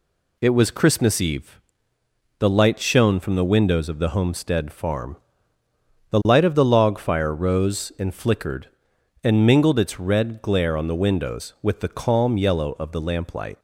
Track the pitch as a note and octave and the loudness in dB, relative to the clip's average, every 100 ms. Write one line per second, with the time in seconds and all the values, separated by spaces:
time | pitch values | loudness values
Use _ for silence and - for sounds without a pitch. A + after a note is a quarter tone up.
0 | _ _ _ _ A#2+ A#2+ A2+ - D#3+ - | _ _ _ _ 2 4 2 2 0 2
1 | A#2 - F2 C#2+ - - _ _ _ _ | 0 0 -2 -4 -8 -20 _ _ _ _
2 | _ _ _ _ G#2 G2 G#2+ - - C3 | _ _ _ _ 0 4 2 2 0 4
3 | A2 F#2+ - F#2 F2+ G#2+ G2+ E2+ D#2 D#2 | 4 2 -2 -2 2 2 2 0 -2 -4
4 | E2 G2 F2 F2 - E2+ D2+ - E2+ C#2 | -2 -2 -2 -4 -4 -4 -4 -8 -6 -6
5 | B1 D#2 _ _ _ _ _ _ _ _ | -10 -16 _ _ _ _ _ _ _ _
6 | _ G#2+ G#2 B2+ F3 D3 B2+ A#2 G#2+ G2+ | _ 0 4 4 4 2 4 4 2 0
7 | - E2 D#2 D#2 F#2 F#2+ F#2+ G2 - - | -4 -2 -2 -2 -2 0 0 -4 -10 -8
8 | F#2+ - A#2 G#2+ D#2 C2+ - _ _ _ | -8 -4 -4 -2 -4 -8 -12 _ _ _
9 | _ _ A#2+ A2 A2 C#3 D#3 B2+ G2 - | _ _ 0 4 6 4 4 0 -2 -6
10 | F#2 G#2 A2+ A2 - F#2+ E2+ D#2+ D#2+ E2 | -2 -2 -2 -8 -2 0 0 -2 -4 -2
11 | G2+ F#2+ C#2 A#1 - _ G#2+ - G2+ - | -2 -2 -4 -8 -14 _ -6 -4 -8 -6
12 | - A#2 A#2+ A2 G2 E2+ D2 - D#2 E2 | -2 0 0 0 0 0 -4 -6 -8 -6
13 | D#2+ E2+ E2 - G#1 G1+ | -4 -4 -6 -10 -12 -12